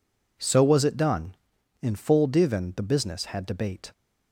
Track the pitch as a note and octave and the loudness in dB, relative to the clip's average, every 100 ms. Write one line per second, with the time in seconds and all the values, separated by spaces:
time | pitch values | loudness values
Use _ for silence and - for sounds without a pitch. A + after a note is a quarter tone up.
0 | _ _ _ _ - C3 C#3 D3+ C#3 B2 | _ _ _ _ 0 4 6 4 2 0
1 | D#3 F2+ E2+ - _ _ _ _ B2+ G2+ | -2 -2 -6 -16 _ _ _ _ -6 -4
2 | - D3+ D3 D3+ E3+ G#2 F2+ - G2+ C#3+ | 2 4 4 2 2 0 -4 -6 -2 -2
3 | G2+ E2 - G2+ F#2+ F2+ G#2+ F#2 - _ | -2 -8 -8 -8 -6 -6 -6 -8 -16 _
4 | _ _ _ | _ _ _